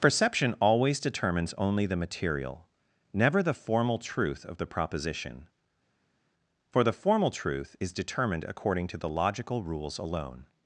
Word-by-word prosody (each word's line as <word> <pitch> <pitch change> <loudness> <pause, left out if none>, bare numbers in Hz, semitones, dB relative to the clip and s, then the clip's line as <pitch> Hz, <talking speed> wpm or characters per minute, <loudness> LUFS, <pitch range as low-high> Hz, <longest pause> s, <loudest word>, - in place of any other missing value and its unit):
Perception 145 - +5
always 125 +7 +5
determines 90 - -1
only 100 0 +2
the 95 -1 -1
material, 80 -6 -4 0.5
never 125 - +5
the 160 -4 +2
formal 115 -1 +1
truth 70 - -3
of - - -12
the - - -3
proposition, 65 +6 -5 1.2
for 125 - +5
the 115 - +4
formal 200 - +3
truth 70 -1 -5
is 90 -1 -4
determined 95 - -1
according 90 -1 -2
to - - -9
the 85 - -5
logical 100 +8 -1
rules 75 -3 -6
alone. 70 -6 -7
100 Hz, 140 wpm, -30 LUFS, 80-120 Hz, 1.2 s, Perception